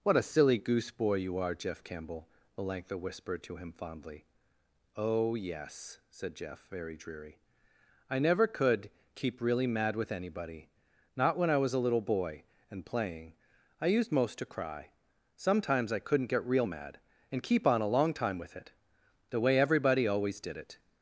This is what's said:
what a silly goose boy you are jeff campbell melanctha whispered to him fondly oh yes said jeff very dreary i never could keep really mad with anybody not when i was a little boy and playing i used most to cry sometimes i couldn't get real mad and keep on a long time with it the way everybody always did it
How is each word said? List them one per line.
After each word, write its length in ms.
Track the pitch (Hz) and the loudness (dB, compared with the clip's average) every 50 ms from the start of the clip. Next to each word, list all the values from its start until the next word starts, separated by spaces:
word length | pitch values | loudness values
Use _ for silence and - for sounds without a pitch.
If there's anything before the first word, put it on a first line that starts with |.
| _ | _
what 140 | 208 180 | 4 4
a 60 | 135 - | 4 2
silly 340 | - - 156 147 135 127 | 4 4 6 6 6 6
goose 360 | 107 - - 120 117 113 - | 2 2 2 2 2 0 -2
boy 240 | - - 113 104 101 | -4 -2 0 2 2
you 220 | 98 92 92 90 | 0 0 -2 -2
are 160 | 92 92 87 87 | -2 -2 -2 -4
jeff 300 | 80 - 95 82 - - | -4 -4 -6 -6 -6 -10
campbell 460 | - 92 82 80 78 82 80 - _ _ _ _ _ _ | -10 -10 -8 -8 -8 -10 -10 -12 _ _ _ _ _ _
melanctha 400 | - 101 95 95 92 87 - 98 | -6 -6 -4 -4 -6 -6 -8 -8
whispered 460 | 90 85 92 - - _ - 90 85 - | -6 -6 -8 -8 -8 _ -8 -8 -8 -8
to 140 | - 90 | -12 -12
him 160 | 82 87 85 82 | -10 -12 -14 -10
fondly 500 | - 90 82 80 80 73 82 76 73 _ _ _ _ _ _ _ _ _ _ _ _ _ _ _ | -10 -10 -10 -10 -12 -12 -14 -14 -14 _ _ _ _ _ _ _ _ _ _ _ _ _ _ _
oh 400 | - 107 110 113 113 113 113 117 | -4 -2 0 2 2 2 0 -2
yes 640 | 113 95 90 82 76 73 69 - - - - - _ _ _ | -4 -6 -6 -8 -8 -10 -12 -14 -16 -16 -18 -18 _ _ _
said 260 | _ - 101 90 73 | _ -10 -10 -10 -8
jeff 340 | - 85 76 71 - _ _ | -8 -10 -10 -12 -14 _ _
very 260 | 98 90 82 80 80 | -10 -10 -8 -8 -10
dreary 440 | 80 - 85 80 76 76 76 76 _ _ _ _ _ _ _ _ _ _ _ _ _ _ _ | -12 -12 -12 -12 -12 -14 -16 -20 _ _ _ _ _ _ _ _ _ _ _ _ _ _ _
i 80 | 135 | -2
never 300 | 131 143 160 180 185 226 | 0 2 2 4 4 2
could 420 | 220 - - 139 127 117 98 104 - _ _ _ _ _ | 0 2 2 4 4 4 2 0 -14 _ _ _ _ _
keep 280 | - - 127 113 - | -4 -4 -4 -2 0
really 260 | 120 120 120 123 131 | 0 0 2 2 2
mad 300 | 127 113 110 107 110 104 | 0 0 0 0 0 0
with 120 | 110 113 - | -2 -4 -4
anybody 600 | 110 90 90 87 78 87 85 80 80 78 78 _ _ _ _ _ _ _ _ _ _ | -4 -8 -8 -8 -8 -8 -8 -8 -10 -14 -16 _ _ _ _ _ _ _ _ _ _
not 180 | 127 127 160 165 | 0 0 0 2
when 140 | 170 175 165 | 2 2 2
i 80 | 151 | 4
was 160 | 139 139 123 123 | 2 2 2 0
a 100 | 131 123 | 0 2
little 160 | 123 117 117 | 2 2 2
boy 440 | 101 107 107 95 90 82 76 73 _ _ _ _ _ _ | 2 0 0 0 0 -2 -6 -10 _ _ _ _ _ _
and 160 | 104 98 87 | -12 -12 -10
playing 480 | - - 120 110 92 82 80 80 82 - _ _ _ _ _ _ _ _ _ | -4 -2 -2 -2 -2 -6 -10 -14 -16 -20 _ _ _ _ _ _ _ _ _
i 60 | 156 | 0
used 220 | 170 202 233 226 233 | 2 2 2 2 2
most 280 | 151 139 123 110 - | 2 2 2 2 -2
to 80 | - 127 | -10 -10
cry 460 | _ - - 87 80 76 76 76 - _ _ _ _ _ _ _ _ _ | _ -6 -8 -8 -6 -8 -10 -12 -16 _ _ _ _ _ _ _ _ _
sometimes 560 | _ - 190 202 220 208 - 135 127 120 104 | _ 0 2 2 2 2 2 2 2 2 0
i 80 | 113 101 | -2 -4
couldn't 280 | - - 147 139 127 | 0 2 2 2 2
get 180 | 107 127 117 - | 2 0 -2 0
real 200 | 120 127 127 120 | 2 2 2 2
mad 360 | 98 82 76 73 69 67 - _ _ _ _ _ _ | 2 -2 -6 -10 -12 -14 -18 _ _ _ _ _ _
and 100 | - 127 | -8 -8
keep 240 | - - 240 226 - | 0 2 0 4 6
on 160 | 147 123 113 | 4 4 4
a 80 | 110 104 | 2 2
long 240 | 113 131 151 165 151 | 4 4 2 2 0
time 240 | - 131 101 95 | 0 -2 -2 -2
with 180 | 87 82 - - | -4 -8 -10 -12
it 180 | - - - _ _ _ _ _ _ _ _ _ _ _ _ | -16 -16 -16 _ _ _ _ _ _ _ _ _ _ _ _
the 80 | - 117 | -2 2
way 180 | 113 131 135 | 2 4 6
everybody 480 | 131 139 139 160 151 131 135 131 131 123 | 4 4 4 4 4 4 4 4 4 4
always 340 | 104 101 104 101 101 101 - | 2 2 2 0 -2 -4 -6
did 180 | - 87 76 | -10 -10 -10
it 200 | 76 73 - - _ _ _ _ _ | -10 -12 -14 -18 _ _ _ _ _